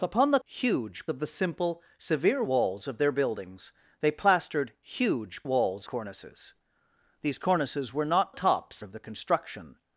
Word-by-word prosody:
Upon 240 +11 +3
the 275 - +6
huge 150 - -2
of 155 -4 -4
the 150 - -1
simple, 170 +1 +1 0.2
severe 170 - +3
walls 100 - 0
of 130 - -6
their 145 0 +3
buildings 95 -9 -3 0.3
they 150 - +5
plastered 150 - +3
huge 140 - -2
walls 120 -8 0
cornices. 105 -6 -4 0.7
These 145 -3 +2
cornices 145 -8 +1
were 150 +2 -1
not 165 - +2
tops - - +1
of 100 - -15
the 110 - -11
construction. 110 -1 -2
145 Hz, 145 wpm, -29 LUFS, 110-170 Hz, 0.7 s, the